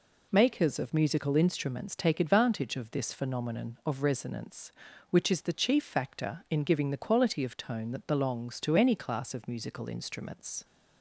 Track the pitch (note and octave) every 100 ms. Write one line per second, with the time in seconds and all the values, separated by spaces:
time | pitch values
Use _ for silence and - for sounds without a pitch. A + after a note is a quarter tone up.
0 | _ _ _ G3 A#3+ - D#3 - A2+ D#3
1 | D3+ D3+ D3 C#3+ F3 - C#3 B2 - -
2 | E3+ D#3 D#3+ G3+ B3 G#3+ B2+ C3+ A2+ -
3 | - - C3+ B2+ A#2+ A2+ A#2 A#2 - C3+
4 | C#3+ C3 B2+ A#2 - - - _ - -
5 | _ F3 - F3+ - - - D4 - C#3+
6 | B2+ - G#2+ D3+ _ D#3 C#3+ D3+ C#3+ C#3+
7 | - A3+ B3 - B2+ - - A2+ A2+ C3
8 | - C#3+ C3+ A#2+ A#2+ - - E3 B3+ A3+
9 | - A2+ B2 B2 - A#2 - - A#2 A#2
10 | - - A#2 - - - - _ _ _